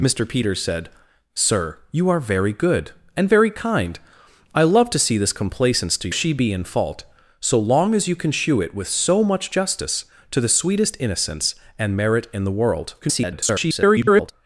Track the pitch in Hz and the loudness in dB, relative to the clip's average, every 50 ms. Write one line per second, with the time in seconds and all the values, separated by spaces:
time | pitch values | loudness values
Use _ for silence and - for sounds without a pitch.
0 | 139 131 - - 113 - - 131 113 104 95 - - - 87 85 85 - - - | 0 0 0 -2 -4 -2 -2 -2 0 0 -2 -2 -4 -4 -4 -6 -8 -12 -20 -20
1 | _ _ _ _ _ _ _ - - - 113 98 82 78 - - - - - 156 | _ _ _ _ _ _ _ -2 0 0 2 0 0 -4 -8 -14 -16 -6 -2 0
2 | 180 185 175 170 131 107 98 95 95 104 107 - 170 180 156 90 76 - - - | 2 2 2 0 0 0 0 2 2 0 0 0 0 0 0 0 -2 -6 -16 -20
3 | - - _ - 190 196 220 208 226 214 - - - 226 220 151 90 87 82 - | -20 -10 _ -2 2 4 6 4 4 4 0 -4 -4 0 0 0 0 -2 -6 -12
4 | - - - - - - _ _ _ _ - 151 160 160 185 233 240 240 - 147 | -16 -20 -20 -20 -20 -20 _ _ _ _ 2 2 4 6 6 4 4 4 0 -2
5 | - - 120 104 101 - - - 104 95 - - 127 127 120 - - 85 - - | 0 2 2 2 0 0 -2 -2 -4 -4 0 2 2 2 2 0 -2 -2 -4 -4
6 | - 92 85 - - 165 151 135 127 110 98 92 87 - - 123 98 76 73 - | -4 -4 -4 -2 -2 -2 0 0 0 0 0 -2 -6 -2 -2 -2 -2 -2 -6 -12
7 | - - _ _ _ _ _ _ - - 135 117 107 107 127 151 180 214 226 208 | -16 -20 _ _ _ _ _ _ -2 0 2 2 2 4 2 2 4 2 2 0
8 | - 175 175 170 - 156 139 - - 165 147 107 87 - - 98 92 - - - | 0 -2 -4 -2 -2 -2 -2 -2 0 0 2 0 0 -2 -6 -8 -6 -4 -4 -2
9 | - - 180 208 220 - 95 92 - - - - 85 - - - 78 - - - | 0 2 2 2 2 2 0 -2 -4 -4 -4 -2 -2 -2 -4 -6 -6 -6 -6 -8
10 | - _ _ - _ _ - 135 117 110 - - - 175 202 202 214 - - - | -8 _ _ -20 _ _ -2 -2 0 2 0 0 0 0 0 0 0 -2 -2 -4
11 | 135 110 87 - - - 80 76 - - - - - - _ - 110 104 98 98 | -4 -4 -2 -4 -4 -6 -6 -4 -6 -6 -6 -8 -20 -20 _ -4 -2 -2 0 0
12 | 104 110 113 117 113 - - 101 98 98 95 104 117 117 87 78 73 - - _ | 0 2 0 0 -2 -4 -6 -4 -2 -2 0 0 0 0 0 -2 -6 -10 -14 _
13 | - 156 - - 117 90 90 - - - 107 92 - 165 - - - 202 214 226 | -4 -4 0 0 -2 -2 -4 -4 -2 -2 -2 0 -2 -2 0 2 4 4 4 4
14 | 233 214 202 208 226 - _ _ _ | 4 4 4 4 4 2 _ _ _